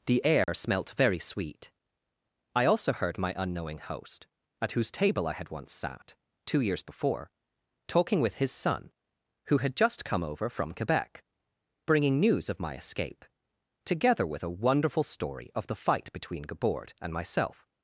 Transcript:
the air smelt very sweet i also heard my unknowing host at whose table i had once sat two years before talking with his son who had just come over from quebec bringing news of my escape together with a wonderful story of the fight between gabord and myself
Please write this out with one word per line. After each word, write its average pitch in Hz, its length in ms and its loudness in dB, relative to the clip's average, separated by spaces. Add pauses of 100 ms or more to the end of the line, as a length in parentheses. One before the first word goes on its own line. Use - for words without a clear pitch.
the 123 180 4
air 127 300 4
smelt 95 420 -2
very 107 240 4
sweet - 520 -8 (840)
i 123 100 4
also 165 280 2
heard 87 240 -2
my 92 180 -2
unknowing 85 440 -4
host - 480 -10 (340)
at 113 100 -2
whose 117 200 0
table 135 360 2
i 78 60 -2
had 85 180 -8
once 71 220 -10
sat - 420 -10 (300)
two 147 160 0
years 98 200 0
before 85 480 -4 (580)
talking 175 340 4
with 107 140 2
his 135 160 0
son - 400 -2 (540)
who 147 120 4
had 131 180 0
just - 300 2
come 90 180 0
over 78 260 -4
from 82 240 -4
quebec - 480 -2 (640)
bringing 147 340 4
news 170 300 4
of 98 100 -4
my 78 160 -4
escape - 500 -6 (580)
together 185 420 2
with 78 180 -4
a 90 60 -4
wonderful 135 540 2
story 139 500 -4
of 110 140 -4
the 107 80 -2
fight - 380 0
between 156 300 -8
gabord - 580 -2
and 85 100 -6
myself 85 540 -4 (180)